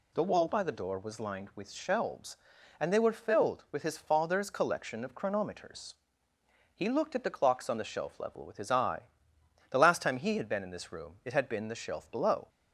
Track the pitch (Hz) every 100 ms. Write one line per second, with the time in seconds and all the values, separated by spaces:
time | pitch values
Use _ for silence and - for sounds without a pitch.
0 | _ - 180 180 165 214 175 110 92 95
1 | 107 107 107 95 98 - 98 - - 208
2 | 156 - - - _ - - - 156 208
3 | 226 - - 330 165 92 _ 143 160 -
4 | - 156 165 190 202 - 147 76 - 113
5 | 127 - 196 208 180 - - - - -
6 | _ _ _ _ _ _ _ _ 190 269
7 | 311 254 190 - 135 127 - 113 101 -
8 | 71 - 71 - 76 107 101 127 107 80
9 | - _ _ _ _ _ _ 127 160 170
10 | 160 127 185 214 110 104 92 87 - 85
11 | 80 92 127 139 127 107 110 113 - 87
12 | - - 196 92 - _ _